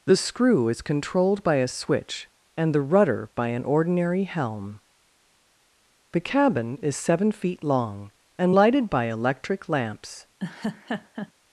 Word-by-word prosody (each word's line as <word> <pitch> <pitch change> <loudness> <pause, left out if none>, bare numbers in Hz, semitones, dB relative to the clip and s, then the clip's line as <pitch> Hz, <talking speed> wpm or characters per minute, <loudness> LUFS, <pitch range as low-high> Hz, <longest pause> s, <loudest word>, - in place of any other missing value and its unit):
The 190 - +7
screw 240 - +2
is 115 - -2
controlled 185 +7 0
by 160 -5 +3
a 130 -1 +2
switch, 125 - -4 0.3
and 160 -1 +1
the 150 - +3
rudder 140 - +3
by 120 -1 -2
an 120 +1 -4
ordinary 175 +6 +1
helm. 110 - -6 1.3
The 175 - 0
cabin 165 - +1
is 145 -3 -2
seven 200 +8 +1
feet 180 -5 -6
long, 110 -7 -2 0.2
and 180 +2 +3
lighted 220 +5 +5
by 120 - 0
electric 130 - -3
lamps. 120 -9 -5
155 Hz, 130 wpm, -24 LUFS, 120-190 Hz, 1.3 s, The